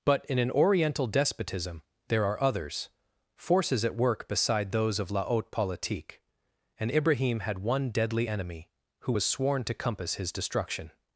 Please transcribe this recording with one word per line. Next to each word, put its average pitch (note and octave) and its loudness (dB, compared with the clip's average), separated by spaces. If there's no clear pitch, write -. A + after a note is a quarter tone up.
But C#3 4
in B2+ 0
an B2 2
oriental D#3 4
despotism F#2+ -2
there A2 2
are G2+ 0
others G#2 -2
forces A#2 0
at A2+ 0
work A#2 0
beside G#2 0
those A2 0
of F#2 -4
la G2 0
haute A2 0
politique, F#2+ -4
and A2+ -2
Ibrahim C3+ 2
had G2 -2
one B2+ 0
deadly A2+ 2
enemy F2+ -4
who B2+ -2
was A2 2
sworn C3+ 0
to A2+ -2
compass G#2 -4
his F#2 -4
destruction. F#2 -4